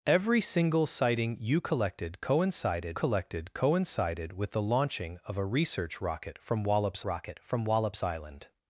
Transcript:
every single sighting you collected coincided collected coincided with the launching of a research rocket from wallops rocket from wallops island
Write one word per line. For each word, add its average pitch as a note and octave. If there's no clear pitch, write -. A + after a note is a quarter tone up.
every G3+
single D#3+
sighting A#2
you B2+
collected G2
coincided G2
collected F#2
coincided F#2
with G2
the G#2+
launching G#2
of G2
a G2
research G2+
rocket E2
from A2
wallops G#2
rocket F2
from A#2
wallops A2
island D2+